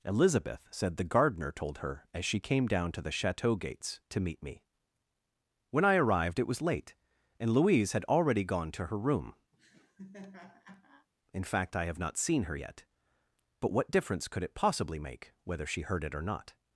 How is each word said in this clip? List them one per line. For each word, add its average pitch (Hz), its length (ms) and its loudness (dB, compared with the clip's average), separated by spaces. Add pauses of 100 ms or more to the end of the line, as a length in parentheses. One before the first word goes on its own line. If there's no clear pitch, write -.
Elizabeth 113 680 2
said 90 260 -2
the 92 60 -2
gardener 90 480 2
told 73 280 -6
her 71 340 -8
as 87 120 -6
she 107 140 0
came 135 260 0
down 90 260 0
to 87 100 -8
the 78 100 -6
chateau 110 440 0
gates - 440 -8 (100)
to - 100 -2
meet 87 220 -2
me 69 220 -10 (1040)
when 156 160 2
I 196 100 6
arrived 92 420 4
it 123 100 2
was - 140 -2
late, 147 340 -2 (440)
and 113 120 0
Louise 131 420 6
had - 160 0
already 131 340 4
gone 85 300 -2
to 90 140 -6
her 107 100 -4
room. 101 380 -2 (2000)
In 92 100 -4
fact, 92 320 -2
I 85 80 0
have 85 140 -4
not 85 180 -4
seen 147 280 0
her 76 120 -6
yet. - 300 -12 (760)
But 104 140 -2
what 113 180 0
difference 107 380 0
could - 160 -4
it - 100 -10
possibly 80 460 0
make 69 320 -12 (100)
whether 78 240 -4
she - 140 -6
heard 87 240 -2
it 76 100 -6
or 76 80 -4
not? - 320 -6 (220)